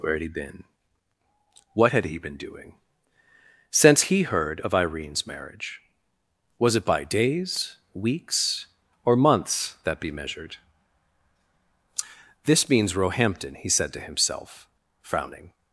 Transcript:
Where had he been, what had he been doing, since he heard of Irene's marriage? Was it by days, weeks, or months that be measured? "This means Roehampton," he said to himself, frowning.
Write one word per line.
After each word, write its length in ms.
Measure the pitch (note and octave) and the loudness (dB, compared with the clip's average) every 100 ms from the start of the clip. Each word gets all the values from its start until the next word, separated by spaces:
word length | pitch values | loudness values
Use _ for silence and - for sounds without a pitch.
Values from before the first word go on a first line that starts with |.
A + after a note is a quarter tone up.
Where 120 | D#2+ | -2
had 100 | D#2 | -2
he 40 | E2 | -4
been, 360 | D#2+ C#2+ - - _ _ _ _ _ _ _ _ - _ | -8 -10 -14 -20 _ _ _ _ _ _ _ _ -20 _
what 160 | G#2+ A#2 | 4 4
had 140 | A#2+ | 4
he 120 | E2 E2 | -2 -8
been 180 | D2+ | -12
doing, 380 | C#2+ D2 - - _ _ _ _ _ _ _ _ _ _ | -12 -14 -14 -20 _ _ _ _ _ _ _ _ _ _
since 340 | - D3+ C#3+ | 6 8 6
he 200 | - F#3+ | 2 0
heard 360 | E3 F2+ D2+ D#2+ | 0 -2 -2 -6
of 140 | G#2 | 0
Irene's 540 | F#2+ F2 D#2+ D2+ D2 - | 0 0 -4 -8 -8 -8
marriage? 540 | C#2 C#2 G#2 - - _ _ _ _ _ _ _ _ | -12 -14 -14 -16 -16 _ _ _ _ _ _ _ _
Was 200 | A#2+ A2 | 2 2
it 80 | |
by 180 | F#2 D#2 | 2 0
days, 720 | C#2 G2+ B2 D#3+ F#3 - - - _ | 0 0 2 0 -4 -6 -8 -12 _
weeks, 720 | F#2 A2 D#3 - - - - - _ _ _ | -4 -2 -4 -4 -2 -2 -4 -10 _ _ _
or 120 | - B2 | 2 6
months 580 | D3 A#2 - - - - | 6 4 0 -6 -6 -6
that 160 | - D#2 | -6 -4
be 140 | E2 | -6
measured? 460 | D2 C#2 - D#2+ - _ _ _ _ _ _ _ _ _ _ _ _ _ - - - - _ | -8 -10 -10 -14 -18 _ _ _ _ _ _ _ _ _ _ _ _ _ -12 -12 -20 -20 _
"This 240 | - D#3+ - | 2 2 4
means 260 | B2 G#2 | 4 4
Roehampton," 600 | F#2 F#2 F2 A2+ F2+ C#2 | 2 0 2 0 0 -10
he 140 | C#2 F#2 | -10 -2
said 240 | - D2+ | -2 -2
to 80 | D2 | -6
himself, 680 | - C#2+ - C2 - - - _ _ _ | -10 -4 -2 -4 -12 -20 -20 _ _ _
frowning. 500 | - E2 C2+ D2 F2 _ _ | -4 -4 -4 -14 -20 _ _